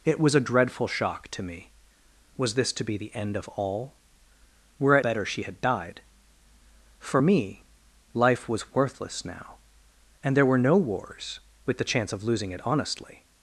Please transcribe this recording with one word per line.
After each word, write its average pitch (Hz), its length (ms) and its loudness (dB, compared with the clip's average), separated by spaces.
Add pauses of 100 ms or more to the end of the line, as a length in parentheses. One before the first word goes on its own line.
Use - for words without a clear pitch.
It 160 160 0
was 151 140 4
a 147 60 6
dreadful 123 480 2
shock 92 420 -4
to - 140 -10
me. 87 280 -12 (640)
Was 117 200 -2
this 123 180 0
to - 100 -8
be 110 140 -4
the 107 160 -12
end 104 220 -6
of 98 140 -6
all? 104 440 -6 (840)
Were 143 180 6
it 131 80 2
better 113 240 -2
she - 180 -6
had 92 180 -12
died? 98 400 -4 (1000)
For - 220 0
me, 135 460 0 (500)
life 120 340 2
was 110 240 -4
worthless 127 520 -4
now. - 320 -14 (680)
And 135 120 0
there 139 100 6
were 131 120 6
no 127 180 6
wars, - 640 -2 (280)
with 127 100 0
the 113 80 -2
chance 110 280 -2
of 98 100 -8
losing 107 280 -2
it 90 140 -10
honestly. - 600 -4 (180)